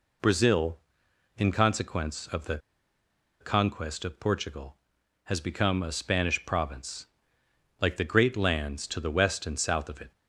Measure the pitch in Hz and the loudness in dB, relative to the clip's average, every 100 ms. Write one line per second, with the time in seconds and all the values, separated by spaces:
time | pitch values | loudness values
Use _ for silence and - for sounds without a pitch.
0 | _ _ 110 90 120 90 82 82 _ _ | _ _ 2 6 6 6 2 -4 _ _
1 | _ _ _ - 101 90 110 - - 90 | _ _ _ 0 0 4 2 2 -4 -4
2 | 78 - - 87 - 78 _ _ _ _ | -4 -6 -8 -8 -4 -6 _ _ _ _
3 | _ _ _ _ - 104 101 - 80 - | _ _ _ _ -2 2 2 -2 -8 -6
4 | 90 - 104 95 - 69 69 _ _ _ | -10 -4 -2 0 -4 -10 -14 _ _ _
5 | _ _ - 90 87 82 101 92 82 - | _ _ -6 -4 -4 0 0 2 -2 -6
6 | - 92 87 - - 90 76 69 - - | 0 0 2 -2 -2 -2 -2 -6 -12 -14
7 | - _ _ _ _ _ _ _ 92 - | -16 _ _ _ _ _ _ _ -2 0
8 | 82 110 123 107 95 80 73 71 - - | 2 4 4 2 0 2 -2 -6 -8 -6
9 | 78 80 95 - - 76 - 80 78 73 | -2 4 4 2 -6 -4 -2 -2 -2 -12
10 | - _ | -16 _